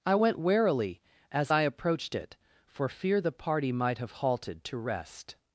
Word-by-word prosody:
I 190 - +5
went 225 -2 +4
warily 160 - +3 0.3
as 145 +2 +2
I 155 0 +6
approached 165 +2 -1
it, - - -6 0.3
for 135 -2 -3
fear 190 +8 +1
the 165 -4 -1
party 155 -5 -1
might 125 -1 0
have 120 -1 -7
halted 125 - -2
to 130 - -6
rest. 110 -8 -7
145 Hz, 175 wpm, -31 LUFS, 125-170 Hz, 0.3 s, I